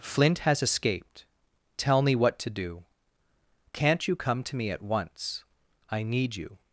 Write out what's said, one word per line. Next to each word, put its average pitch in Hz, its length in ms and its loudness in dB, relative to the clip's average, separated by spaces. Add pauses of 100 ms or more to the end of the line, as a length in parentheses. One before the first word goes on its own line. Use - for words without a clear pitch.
Flint 151 380 2
has 147 240 2
escaped. - 600 -2 (520)
Tell 135 240 4
me 139 140 4
what 120 240 4
to - 100 -6
do. 87 340 -6 (880)
Can't 151 340 0
you 185 80 0
come 127 300 -2
to - 120 -6
me 110 140 -2
at 90 100 -6
once? 101 640 -4 (480)
I 110 120 -2
need 120 340 -2
you." 95 220 -10 (140)